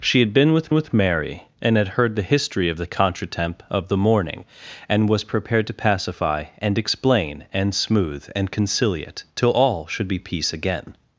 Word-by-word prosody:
She 130 - +5
had 110 -4 +3
been 140 +5 +6
with 160 -1 +1
with 155 -3 +1
Mary, 90 -8 +1 0.2
and 115 -1 +3
had 105 -3 +2
heard 115 +3 +1
the 105 - -1
history 140 -5 +1
of 85 - -2
the 85 +1 -5
contretemps 85 +2 -2
of 95 -3 -2
the 100 - +1
morning, 100 -5 +1 0.4
and 105 0 +3
was 105 -1 +2
prepared 110 +1 -1
to - - -6
pacify, 90 -7 -1
and 105 -1 -1
explain, 105 - +1
and 95 0 0
smooth, 90 -9 0
and 100 -1 -1
conciliate, 100 -5 -1
till 120 - +3
all 120 - +2
should 100 +4 -4
be 95 -2 -2
peace 90 -4 -3
again. 80 -2 -4
100 Hz, 180 wpm, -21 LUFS, 90-115 Hz, 0.4 s, been